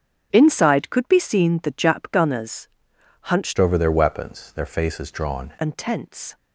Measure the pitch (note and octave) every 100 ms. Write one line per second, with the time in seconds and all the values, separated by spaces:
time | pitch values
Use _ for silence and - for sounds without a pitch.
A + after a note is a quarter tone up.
0 | _ _ _ G#3+ D4+ - D#3 C#3+ - B3+
1 | - F#4 - G3+ E3+ E3+ D#3 - E3 -
2 | - G3 D#3+ B2 A2+ - - _ _ _
3 | _ _ - F3 - - F#2 F2 E2 D#2+
4 | D2+ - C2 - - - D2+ - E2 -
5 | C#2+ - D2+ C2+ C#2 - D3+ - - F#3+
6 | - - - - _